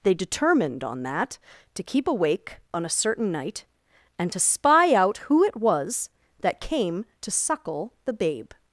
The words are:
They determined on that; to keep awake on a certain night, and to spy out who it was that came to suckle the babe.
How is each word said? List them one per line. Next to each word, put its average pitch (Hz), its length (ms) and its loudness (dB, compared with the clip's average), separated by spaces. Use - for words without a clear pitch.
They 196 100 4
determined 180 680 0
on 127 200 -6
that; 147 340 -4
to - 80 -8
keep 262 240 -2
awake 175 500 0
on 170 120 -4
a 165 40 -8
certain 220 420 -2
night, 156 340 -8
and 175 160 -2
to 180 80 -8
spy 311 540 4
out 196 260 4
who 311 140 4
it 403 140 0
was 180 540 -2
that 180 200 -2
came 202 440 -2
to - 100 -10
suckle 170 600 -4
the 254 80 -4
babe. 160 400 -4